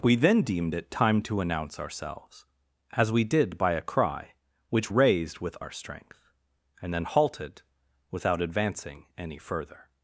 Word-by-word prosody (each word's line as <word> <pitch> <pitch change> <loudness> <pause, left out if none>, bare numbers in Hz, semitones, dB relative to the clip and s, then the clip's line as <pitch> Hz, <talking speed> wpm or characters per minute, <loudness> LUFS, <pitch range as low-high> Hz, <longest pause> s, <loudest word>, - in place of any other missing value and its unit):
We 120 -1 +7
then 215 - +6
deemed 85 - -2
it 85 - -6
time 110 -3 +3
to 105 -3 -2
announce 80 -4 -4
ourselves, - - -10 0.5
as 115 -1 +2
we 115 0 +4
did 110 - +2
by 90 -3 +2
a 80 - -2
cry, - - -1 0.4
which 110 -3 0
raised 95 - +3
with - - -7
our - - -11
strength, - - -14 0.5
and 90 -1 -7
then 85 0 -2
halted 150 - 0 0.5
without 90 -1 -1
advancing 95 +4 -3
any 80 -5 -10
further. - - -9
95 Hz, 155 wpm, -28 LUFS, 85-115 Hz, 0.5 s, We